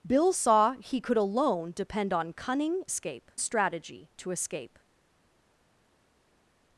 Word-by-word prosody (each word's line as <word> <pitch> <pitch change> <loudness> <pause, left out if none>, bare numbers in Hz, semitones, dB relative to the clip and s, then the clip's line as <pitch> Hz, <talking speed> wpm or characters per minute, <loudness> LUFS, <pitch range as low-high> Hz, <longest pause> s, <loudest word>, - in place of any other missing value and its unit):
Bill 305 +9 +4
saw 220 -6 +6
he 260 +1 -5
could 240 +1 0
alone 200 - +1
depend 200 0 -4
on 165 -2 -1
cunning 300 - -2
escape - - -6
strategy 175 -7 -2
to 185 - -7
escape. 175 - -5
215 Hz, 105 wpm, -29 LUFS, 185-260 Hz, -, saw